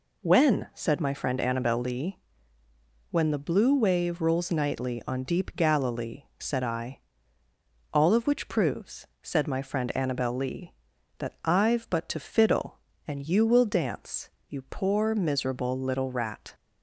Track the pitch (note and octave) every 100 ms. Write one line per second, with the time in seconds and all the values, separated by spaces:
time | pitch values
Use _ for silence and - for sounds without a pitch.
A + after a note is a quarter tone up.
0 | _ _ E3+ F#3 D4 C#3 - - - D3
1 | C#3+ C#3+ C3+ B2+ B2+ B2+ B2 A#2 B2 B2
2 | E3 - _ _ _ _ _ _ _ _
3 | _ E3+ D#3 D3 D3 F3 B3 C#4+ G#3 F3+
4 | F3 E3+ E3 E3+ F3 D#3+ D3 - B2+ A#2
5 | - B2+ C3 E3+ G3 - D#3+ D3+ C3 A#2+
6 | A#2 - _ _ - C3 B2 A#2 A#2+ C3+
7 | _ _ _ _ _ _ _ _ _ D3+
8 | D#3+ A3+ B3+ C#4+ - - E3+ - - -
9 | - _ - D#3+ C#3+ C3+ C#3 C3+ B2 C3
10 | C3 B2+ B2 B2 C3+ C#3 F3 _ _ _
11 | _ _ C3 _ - F3+ A3 A#3+ - E3
12 | - D#3 - - A3 C#3+ - _ _ _
13 | - C#3+ C#3+ F#3+ A3 A#3+ A3+ F#3 C3+ -
14 | - - - _ _ C#3 - - F#3+ G#3
15 | A3 A3 E3 C#3+ C3 B2+ B2 C3 C3 C3
16 | C3 B2+ A2+ G#2+ - - _ _